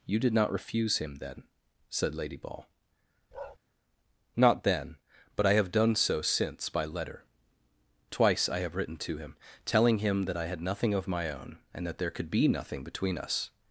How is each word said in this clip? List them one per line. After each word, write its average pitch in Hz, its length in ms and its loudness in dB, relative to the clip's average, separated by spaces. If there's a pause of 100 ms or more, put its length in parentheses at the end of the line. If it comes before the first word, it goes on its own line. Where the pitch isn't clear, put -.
"You 101 140 0
did 120 140 2
not 110 180 4
refuse 110 460 -2
him, 73 180 -6
then?" 67 280 -10 (460)
said 78 260 -2
Lady 78 200 -4
Ball. - 320 -12 (1700)
"Not 120 280 4
then, 76 340 -2 (380)
but 101 100 2
I 101 80 6
have 98 180 2
done 110 240 4
so 82 260 0
since - 480 -2
by 80 160 -2
letter. 80 400 -8 (840)
Twice 104 380 4
I 87 100 -2
have 87 160 -2
written 90 240 -4
to - 180 -4
him, 76 200 -10 (280)
telling 113 360 4
him 98 240 2
that 90 120 -2
I 82 100 -2
had 87 140 -6
nothing 98 320 0
of 98 160 0
my 85 220 0
own, 80 280 -10 (140)
and 87 140 -6
that 85 120 -6
there 87 120 0
could 80 200 -6
be 135 180 4
nothing 69 360 -2
between 95 320 -2
us." - 340 -6 (200)